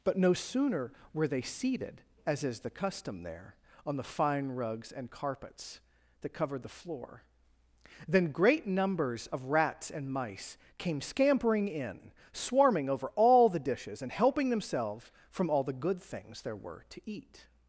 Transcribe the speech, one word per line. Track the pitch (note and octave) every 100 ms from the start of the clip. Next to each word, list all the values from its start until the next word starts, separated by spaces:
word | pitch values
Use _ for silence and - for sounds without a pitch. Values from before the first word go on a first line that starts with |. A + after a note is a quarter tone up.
But | - F#3+
no | F#3
sooner | F3 - B3+ C#4+ F3 A#2+ - -
were | D#3 D3+
they | C3
seated, | - - B3+ B3+ - - _ _ -
as | D3
is | C#3+ A2
the | A#2
custom | - G3 - - F#2
there, | E2+ E2 G2 _ _ - -
on | C#3
the |
fine | A#2 - D3 C#3+ C3+
rugs | B2+ A2+ A2+ A2+
and | C3+ A#2+
carpets | - C#3+ C3 F#2+ - - - _ _ _ _
that | C#3+
covered | - D3+ C#3
the | A2+
floor, | - F3 C#3+ A#2+ A#2+ _ _ _ _ _ _ - - -
than | F#3 E3+
great | C#3 G3+ D#4 G#3
numbers | F#3 G3 F#3 C3+ A#2 -
of | C#3+ C3
rats | D3+ D3+ - -
and | D#3 C3+
mice | C3+ A#2+ F#2+ - - _ -
came | F3+ D3
scampering | - - C#4 C4+ A#3 G#3+ G3+
in, | D#3 A#2+ F#2 G2 - -
swarming | - - B3+ C#4 F#3 C3+
over | C3+ C3+ -
all | A#3 B3+ A#3
the | F3
dishes, | C3+ A#2 - G#2
and | B2
helping | - B3 D4 C4
themselves | A3+ - C#3+ A2 A2 - _ _
from | - E3+
all | D3
the | C3+
good | C3 D#3 F3+
things | - G#2+ G#2 -
there | B2+ G#2+
were | G2+ D#2+ -
to | - -
eat. | G#3 - - - _